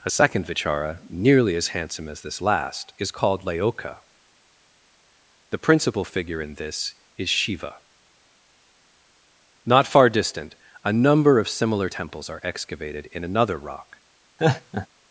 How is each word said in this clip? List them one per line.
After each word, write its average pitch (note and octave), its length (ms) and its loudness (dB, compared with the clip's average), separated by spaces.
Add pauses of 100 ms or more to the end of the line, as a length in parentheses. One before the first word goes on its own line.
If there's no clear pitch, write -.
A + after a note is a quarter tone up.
A F#2+ 80 -2
second G2 380 0
vichara, D#2 640 -4
nearly G#2+ 480 4
as E2+ 120 -2
handsome D#2+ 400 -8
as D2+ 120 -12
this - 200 -12
last, F2 580 -2
is G2+ 120 -4
called F#2+ 340 0
Laoka; F2+ 540 -4 (1500)
the G2+ 80 -4
principal C3 460 2
figure E2+ 360 -6
in D2+ 160 -8
this D#2 400 -10 (220)
is F#2+ 140 -4
Shiva. - 460 -4 (1900)
Not B2+ 220 6
far B2+ 240 8
distant, F#2+ 440 -4 (300)
a G2+ 80 2
number C#3+ 460 6
of G2+ 100 0
similar G#2 400 -2
temples D#2+ 420 -10
are D#2+ 140 -12
excavated D2+ 680 -8
in E2+ 100 -8
another G2 340 0
rock. C#2 420 -14 (1120)